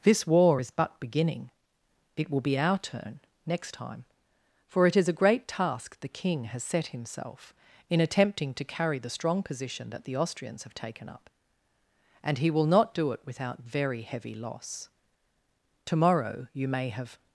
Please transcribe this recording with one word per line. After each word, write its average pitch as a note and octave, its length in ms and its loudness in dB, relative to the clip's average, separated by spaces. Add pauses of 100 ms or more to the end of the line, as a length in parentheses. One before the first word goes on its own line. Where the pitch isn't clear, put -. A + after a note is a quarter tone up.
"This G#3+ 220 6
war E3 360 6
is B2 120 -6
but - 300 -2
beginning. C#3 500 -2 (640)
It D#3 160 -4
will C#3 100 0
be C3+ 160 0
our F3 220 2
turn, - 420 -10 (240)
next - 300 -4
time. A#2+ 320 -12 (640)
For F3+ 180 6
it F3 100 6
is F3+ 120 6
a E3+ 120 -2
great G#3+ 280 4
task D3+ 520 -4
the C#3+ 80 -10
king E3 380 -2
has A#2+ 160 -8
set - 260 -2
himself, - 680 -12 (340)
in E3+ 120 4
attempting E3 540 2
to C#3+ 100 -8
carry D#3+ 340 -2
the A#2+ 120 -8
strong F3 320 0
position B2 480 -8
that - 140 -10
the C3 120 -6
Austrians C3 480 -4
have A2+ 100 -18
taken A2+ 340 -12
up; - 220 -18 (920)
and C#3+ 180 0
he E3 100 2
will D#3 160 2
not G3+ 280 6
do D3 180 0
it A2+ 120 -6
without B2+ 380 -8
very B2+ 400 -4
heavy A#2 320 -8
loss. - 560 -12 (920)
Tomorrow D#3 680 2
you C3+ 160 -4
may C3 220 -2
have A#2+ 280 -10 (160)